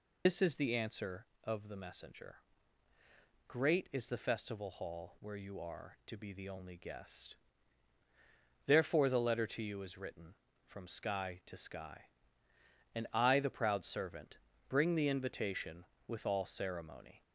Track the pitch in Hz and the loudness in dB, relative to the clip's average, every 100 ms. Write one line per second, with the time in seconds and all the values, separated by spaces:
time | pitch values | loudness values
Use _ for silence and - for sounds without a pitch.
0 | _ _ 185 - 180 - 139 120 110 - | _ _ 4 6 2 2 0 2 0 -2
1 | 98 92 - _ - 110 104 98 90 - | -4 -6 -12 _ -4 -4 -4 -8 -6 -6
2 | 76 - 50 - _ _ _ _ _ _ | -8 -12 -14 -16 _ _ _ _ _ _
3 | - - _ _ - 123 139 180 - 135 | -20 -20 _ _ -10 2 4 4 2 -4
4 | - 120 - 113 - 107 101 - 90 85 | -2 -2 0 0 -2 -4 -6 -4 -6 -4
5 | 87 - 104 104 98 95 85 80 90 - | -10 -12 -10 -8 -6 -6 -6 -6 -10 -16
6 | - 104 104 95 98 95 92 90 87 67 | -12 -8 -8 -8 -6 -8 -10 -10 -8 -8
7 | - - - - _ _ _ _ _ _ | -10 -12 -12 -16 _ _ _ _ _ _
8 | _ _ - - _ _ - 151 156 160 | _ _ -20 -20 _ _ 6 6 8 6
9 | 135 127 120 113 110 - 107 101 95 - | 6 4 4 2 0 -2 -4 -4 -6 -8
10 | 95 - 85 - _ _ _ 101 90 - | -10 -10 -18 -18 _ _ _ -12 -6 -4
11 | 110 101 92 90 - 92 - 85 78 - | -2 -2 -2 -6 -10 -10 -8 -8 -8 -12
12 | - _ _ _ _ _ - _ _ 117 | -18 _ _ _ _ _ -20 _ _ -6
13 | 113 110 123 139 135 - 110 101 - 107 | 0 4 6 6 4 2 2 2 0 -2
14 | 90 85 - - _ _ _ 135 165 165 | -4 -6 -14 -20 _ _ _ 2 4 4
15 | 147 139 127 - 104 95 85 82 87 _ | 4 2 0 -2 -2 -2 -6 -10 -16 _
16 | - 117 110 98 92 - 95 87 80 67 | -6 -2 2 2 0 -2 -2 -2 -6 -12
17 | 50 - _ | -14 -20 _